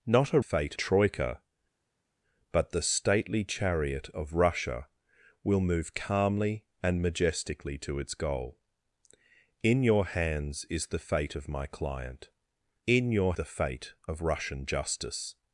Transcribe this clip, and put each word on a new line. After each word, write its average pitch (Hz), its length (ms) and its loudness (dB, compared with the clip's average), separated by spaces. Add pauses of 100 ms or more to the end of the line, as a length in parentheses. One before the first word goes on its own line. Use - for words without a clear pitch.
Not 120 280 4
a 156 80 6
fate 76 380 -2
troika, 92 680 2 (1120)
but 82 200 2
the 85 100 0
stately - 640 0
chariot 78 640 -2
of 78 240 -8
Russia 82 540 0 (560)
will 98 180 4
move 87 320 0
calmly 101 720 0 (160)
and 90 200 0
majestically 82 800 -2
to 71 200 -6
its - 160 -8
goal. 65 420 -4 (1040)
In 123 220 4
your 104 220 6
hands 76 640 -2
is 80 180 -4
the 82 120 -4
fate 76 380 -2
of 73 140 -8
my 69 160 -6
client, 65 640 -8 (580)
in 123 240 4
your 92 240 4
the 80 120 -4
fate - 480 -6 (140)
of 80 140 -6
Russian 73 440 -4
justice. - 680 -6 (180)